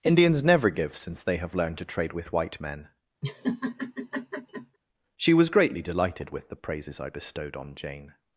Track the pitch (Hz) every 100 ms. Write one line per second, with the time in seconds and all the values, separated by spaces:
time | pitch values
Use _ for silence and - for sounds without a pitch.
0 | 165 170 170 151 147 175 113 85 78 -
1 | - 85 - 87 87 90 82 82 87 -
2 | 82 85 - 85 82 - 76 73 73 _
3 | _ _ 139 - - - 247 - 262 -
4 | 247 269 - 392 - - - _ _ _
5 | _ _ - 165 165 208 180 87 82 85
6 | 90 - - 71 _ - - 78 73 71
7 | 69 76 - - 73 69 69 71 73 71
8 | 71 _ _